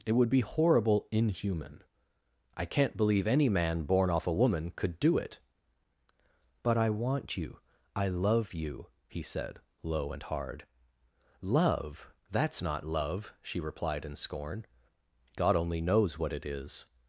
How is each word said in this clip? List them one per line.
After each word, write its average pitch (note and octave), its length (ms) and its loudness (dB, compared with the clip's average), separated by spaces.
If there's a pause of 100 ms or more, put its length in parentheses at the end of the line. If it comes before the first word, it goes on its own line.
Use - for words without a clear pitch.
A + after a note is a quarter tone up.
It A2 80 0
would A#2+ 160 4
be C3 120 4
horrible A#2 720 4
inhuman. G2+ 720 -2 (720)
I F2 100 -2
can't C#3 320 0
believe G#2 300 4
any C3+ 220 4
man E2 340 2
born F#2 260 4
off E2 180 2
a F2 60 0
woman E2+ 380 0
could F2+ 280 -4
do D#3 180 2
it." - 220 -6 (1200)
"But A#2 140 2
I A2+ 120 2
want A#2+ 480 -2
you D#2 220 -6 (360)
I G2 120 0
love G2+ 460 0
you!" D2+ 340 -6 (220)
he E2+ 120 -6
said, - 380 -6 (240)
low D2+ 300 -2
and C#2+ 100 -8
hard. C#2 440 -6 (760)
"Love! F#2+ 680 0 (220)
That's B2+ 320 0
not D2+ 240 -2
love," D#2+ 560 -2
she - 180 -6
replied D2+ 460 -4
in D2 100 -8
scorn. D#2 500 -6 (680)
"God F#2 200 4
only E2+ 260 0
knows F2+ 360 2
what D#2 140 -2
it D2 140 -8
is." C#2+ 400 -8 (220)